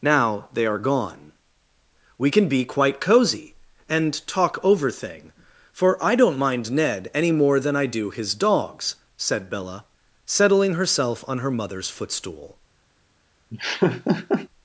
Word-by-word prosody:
"Now 125 Hz, -9 st, +2 dB
they 115 Hz, -, 0 dB
are 105 Hz, -1 st, -1 dB
gone 100 Hz, -, -3 dB, 0.9 s
we 140 Hz, -, +4 dB
can 200 Hz, +4 st, +4 dB
be 130 Hz, -2 st, +1 dB
quite 140 Hz, +1 st, +1 dB
cozy, 245 Hz, +10 st, +3 dB, 0.3 s
and 155 Hz, -1 st, -1 dB
talk 180 Hz, -2 st, 0 dB
over 195 Hz, +1 st, +3 dB
thing, -, -, -13 dB, 0.4 s
for 185 Hz, 0 st, +2 dB
I 235 Hz, -, +3 dB
don't 240 Hz, -, +4 dB
mind 125 Hz, -4 st, -1 dB
Ned 155 Hz, +4 st, -1 dB
any 165 Hz, +3 st, +2 dB
more 140 Hz, -3 st, +3 dB
than 145 Hz, 0 st, -1 dB
I 140 Hz, -, +1 dB
do 110 Hz, -5 st, -4 dB
his 105 Hz, -1 st, -3 dB
dogs," -, -, 0 dB, 0.2 s
said 95 Hz, -, -3 dB
Bella, 95 Hz, 0 st, -9 dB, 0.4 s
settling 195 Hz, -2 st, +4 dB
herself 145 Hz, -, 0 dB
on 130 Hz, -, -3 dB
her 135 Hz, +2 st, -3 dB
mother's 100 Hz, -7 st, -5 dB
footstool. -, -, -8 dB
140 Hz, 135 wpm, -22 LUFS, 115-170 Hz, 0.9 s, we